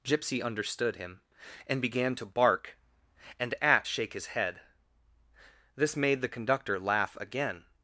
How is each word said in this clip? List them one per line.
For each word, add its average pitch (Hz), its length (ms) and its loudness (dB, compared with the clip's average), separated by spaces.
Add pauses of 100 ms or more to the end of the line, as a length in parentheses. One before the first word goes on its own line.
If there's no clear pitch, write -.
Gypsy 135 400 0
understood 110 520 -2
him, 92 260 -12 (460)
and 135 140 0
began 127 340 0
to 120 100 -8
bark, 107 520 4 (640)
and 120 220 -2
at 139 260 4
shake - 280 -4
his 98 140 -8
head. 90 340 -4 (1120)
This 147 200 0
made 139 260 2
the 123 60 -2
conductor 113 520 0
laugh 101 400 2
again. 104 440 -6 (200)